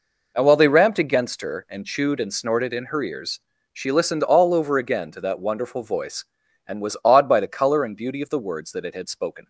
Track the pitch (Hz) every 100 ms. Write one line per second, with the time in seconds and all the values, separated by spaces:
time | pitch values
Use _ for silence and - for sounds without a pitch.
0 | _ _ _ - 139 147 151 151 214 202
1 | 147 127 120 - 87 82 _ 98 101 -
2 | 143 139 101 - 117 117 123 120 127 151
3 | 104 67 82 - _ _ _ - 131 143
4 | 165 160 139 151 175 175 147 139 123 113
5 | 80 80 95 90 98 110 120 131 110 90
6 | 71 - - _ _ _ - 104 104 -
7 | 113 127 120 120 98 - 135 151 120 104
8 | 123 139 143 147 98 80 80 95 85 92
9 | 90 - 85 -